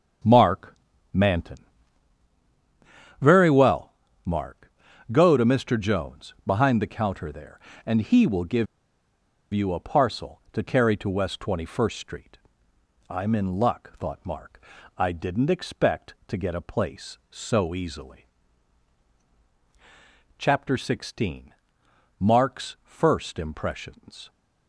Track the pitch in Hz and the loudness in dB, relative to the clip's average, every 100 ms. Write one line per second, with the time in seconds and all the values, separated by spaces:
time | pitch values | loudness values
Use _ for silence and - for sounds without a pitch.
0 | _ _ 107 123 95 95 - _ _ _ | _ _ 4 6 6 2 -8 _ _ _
1 | _ 95 101 85 - 78 _ _ _ _ | _ 0 2 0 -6 -20 _ _ _ _
2 | _ _ _ _ _ _ _ _ _ - | _ _ _ _ _ _ _ _ _ -20
3 | - - 135 185 170 135 127 78 - _ | -20 0 4 6 6 6 6 4 -6 _
4 | _ _ - 82 65 - _ _ _ - | _ _ -4 -4 -6 -16 _ _ _ -20
5 | - 120 180 139 117 131 - 117 98 95 | -2 4 6 6 4 2 0 -2 0 -2
6 | 69 71 - _ - 98 139 117 101 - | -4 -16 -20 _ -4 0 2 2 -2 -4
7 | 107 87 80 73 73 - - - - 113 | -4 -4 -12 -12 -18 -20 -20 -16 -2 -2
8 | 107 247 202 92 87 120 110 _ _ _ | 2 2 4 0 -2 -2 -2 _ _ _
9 | _ _ _ _ _ 104 98 85 - 147 | _ _ _ _ _ -2 -2 -4 -2 0
10 | 120 - - - _ - - 135 117 104 | 0 -2 -14 -18 _ -8 -2 2 2 0
11 | 104 92 92 - - 90 82 - 110 - | -2 -4 -4 -6 -6 -6 -6 -2 -2 -4
12 | - - _ - _ _ _ _ _ _ | -14 -16 _ -20 _ _ _ _ _ _
13 | _ 92 104 110 95 90 117 - - - | _ -6 -2 0 0 0 0 -2 -14 -10
14 | 80 71 92 78 - - - - - - | -10 -8 -10 -10 -12 -20 -20 -20 -20 -4
15 | 92 85 92 92 143 180 - - 139 - | -4 -2 -6 -2 -2 -2 -6 -2 -2 -2
16 | - - _ 104 90 85 - - 85 67 | -10 -20 _ -6 -6 -6 -6 -4 -4 -6
17 | - - _ - - 110 85 90 87 - | -20 -20 _ -18 -2 0 0 -4 -8 -10
18 | 65 - _ _ _ _ _ _ _ _ | -16 -20 _ _ _ _ _ _ _ _
19 | _ _ _ _ _ _ _ _ - - | _ _ _ _ _ _ _ _ -20 -20
20 | _ _ _ _ - 139 - 131 - 117 | _ _ _ _ -2 -2 -2 -4 -2 -6
21 | - - 98 65 64 _ _ _ _ _ | -6 -6 -6 -6 -18 _ _ _ _ _
22 | _ _ 98 117 131 - - - _ - | _ _ 2 2 2 -4 -16 -16 _ 0
23 | 160 104 - - 80 78 90 - - - | 0 0 -4 -10 -10 -6 -8 -8 -16 -20
24 | - - - _ _ _ | -20 -20 -20 _ _ _